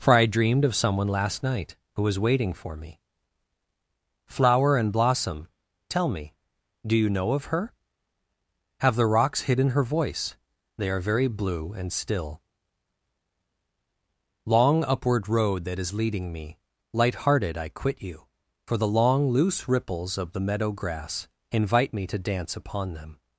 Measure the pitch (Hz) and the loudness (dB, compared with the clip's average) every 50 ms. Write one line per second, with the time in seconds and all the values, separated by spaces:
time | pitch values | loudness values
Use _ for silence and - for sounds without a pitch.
0 | - 135 127 117 117 110 101 113 113 110 123 139 143 127 104 - - 107 98 98 | 6 6 6 6 6 4 2 2 2 4 4 2 2 2 2 2 0 2 2 2
1 | 101 101 98 98 101 - - - - 131 131 107 82 - - _ _ _ _ - | 0 0 0 0 0 -2 -4 -4 -4 -4 -2 -4 -6 -8 -12 _ _ _ _ -2
2 | 104 107 98 95 104 117 131 127 120 92 82 - - 87 80 78 78 80 82 _ | 0 0 0 0 2 2 2 2 0 -2 -4 -6 -10 -12 -10 -10 -12 -14 -16 _
3 | _ _ _ _ _ _ _ _ _ _ _ _ _ _ _ _ _ _ _ _ | _ _ _ _ _ _ _ _ _ _ _ _ _ _ _ _ _ _ _ _
4 | _ _ _ _ _ _ - - 135 123 123 127 139 143 143 127 110 104 101 113 | _ _ _ _ _ _ 0 2 4 6 6 4 4 4 4 2 2 2 2 2
5 | 117 123 127 - - 92 78 76 80 - _ _ _ _ _ _ _ _ - 180 | 2 2 2 0 -2 -4 -6 -8 -10 -14 _ _ _ _ _ _ _ _ -2 0
6 | 180 147 101 80 73 76 _ _ _ _ _ _ _ _ _ _ - 107 113 113 | 0 0 -2 -4 -6 -10 _ _ _ _ _ _ _ _ _ _ -2 0 2 2
7 | 110 104 101 95 92 104 131 143 - - - 170 202 240 _ _ _ _ _ _ | 2 2 2 0 0 0 -2 -2 -2 -4 -4 -4 -4 -6 _ _ _ _ _ _
8 | _ _ _ _ _ _ _ _ _ _ _ _ _ _ _ _ - 131 110 117 | _ _ _ _ _ _ _ _ _ _ _ _ _ _ _ _ 0 2 2 4
9 | 117 107 110 110 123 143 - - - - 127 123 135 139 120 143 131 117 147 165 | 2 4 4 4 4 2 0 -4 0 0 2 2 2 2 2 0 0 0 -2 -2
10 | 151 - - - - - - _ _ _ _ _ _ _ _ - 104 95 95 95 | -2 -2 -4 -6 -8 -8 -10 _ _ _ _ _ _ _ _ -4 -2 -2 -2 -2
11 | 90 104 107 120 135 127 113 101 104 95 87 80 80 87 107 101 92 90 - - | 0 0 0 2 0 0 -2 -2 -2 -2 -2 -2 -4 -8 -8 -6 -6 -4 -6 -6
12 | - - 110 92 80 76 80 - _ _ _ _ _ _ _ _ _ _ _ _ | -4 -2 -4 -4 -2 -6 -10 -12 _ _ _ _ _ _ _ _ _ _ _ _
13 | _ _ _ _ _ _ _ _ _ _ _ _ _ _ _ _ _ _ _ _ | _ _ _ _ _ _ _ _ _ _ _ _ _ _ _ _ _ _ _ _
14 | _ _ _ _ _ _ _ _ _ 107 110 113 123 139 156 165 151 120 135 - | _ _ _ _ _ _ _ _ _ 2 4 4 6 4 4 2 2 0 -2 0
15 | - 123 123 117 98 104 110 113 110 101 98 92 85 90 92 92 92 85 98 104 | 2 2 2 2 2 0 2 2 2 2 0 -2 -4 -4 -4 -4 -4 -4 -4 -2
16 | 110 113 107 92 92 87 82 80 78 78 80 _ _ _ _ _ _ _ - 113 | -2 -2 -2 -4 -6 -6 -8 -8 -10 -12 -14 _ _ _ _ _ _ _ 0 0
17 | 117 123 - - - 143 143 135 107 85 78 80 80 85 _ - - 135 139 _ | 0 0 0 0 0 2 2 2 2 -2 -4 -6 -8 -8 _ -4 -4 -4 -4 _
18 | - 90 80 76 _ _ _ _ _ _ _ _ _ - 120 104 107 104 104 113 | -10 -10 -10 -12 _ _ _ _ _ _ _ _ _ -4 -2 0 0 2 2 4
19 | 117 123 131 139 143 135 120 127 165 196 - - - - 127 123 - - 92 85 | 4 4 4 2 2 2 2 2 2 2 0 -4 0 0 0 0 0 -2 -6 -4
20 | 87 92 - 95 90 85 - 98 95 98 101 104 110 107 104 95 - 90 80 78 | -4 -4 -4 -6 -6 -4 -4 -2 -2 0 0 0 -2 -4 -4 -4 -6 -6 -6 -6
21 | 76 - - - - _ _ _ _ _ - 113 107 95 117 120 135 - - 104 | -8 -8 -10 -10 -10 _ _ _ _ _ 0 0 2 4 4 2 2 2 -4 -6
22 | 95 87 - 101 90 - 98 92 87 - - 104 - - - 101 95 92 85 80 | -6 -4 -6 -4 -4 -2 -4 -4 -4 -6 -10 -10 -10 -8 -6 -4 -4 -4 -6 -10
23 | 76 78 76 _ _ _ _ | -12 -16 -18 _ _ _ _